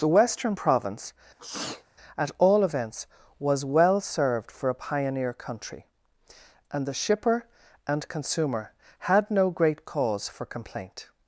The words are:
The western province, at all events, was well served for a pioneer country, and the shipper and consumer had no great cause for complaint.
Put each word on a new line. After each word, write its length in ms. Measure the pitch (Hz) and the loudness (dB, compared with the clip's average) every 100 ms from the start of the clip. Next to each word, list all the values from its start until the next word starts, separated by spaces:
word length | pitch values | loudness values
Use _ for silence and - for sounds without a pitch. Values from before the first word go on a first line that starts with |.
The 160 | 156 180 | 6 6
western 380 | 240 - 233 | 4 0 -4
province, 580 | 196 165 127 101 104 - _ - _ - - - - _ _ - - | 0 2 2 0 -8 -14 _ -20 _ -14 -10 -10 -12 _ _ -14 -6
at 140 | 143 - | -6 4
all 240 | 185 208 | 4 6
events, 420 | 190 147 113 - - _ _ _ | 2 0 -4 -8 -18 _ _ _
was 260 | 143 139 | 0 0
well 360 | 139 147 175 196 | 2 4 6 4
served 500 | - - 135 120 - | -2 0 0 0 -4
for 180 | - 131 | -4 -4
a 120 | 127 | -4
pioneer 560 | - 143 139 135 127 | -4 -2 -2 -2 -4
country, 520 | 120 - 113 - 69 - _ _ _ _ - - _ _ | -6 -10 -10 -10 -16 -18 _ _ _ _ -20 -20 _ _
and 140 | 143 139 | -6 -4
the 80 | |
shipper 520 | 135 - 202 240 233 - _ _ _ - | -4 -2 0 0 -2 -4 _ _ _ -4
and 220 | 151 - | -4 -4
consumer 640 | 160 139 - 151 113 104 _ - _ | -8 -4 -2 -2 -2 -8 _ -20 _
had 300 | - 196 208 | 2 2 4
no 200 | 202 190 | 0 0
great 340 | 170 160 151 | 2 2 2
cause 460 | - 156 120 101 - | -8 -2 0 -2 -6
for 160 | - - | -10 -10
complaint. 640 | - 107 - 95 - - _ | -10 -10 -12 -12 -14 -20 _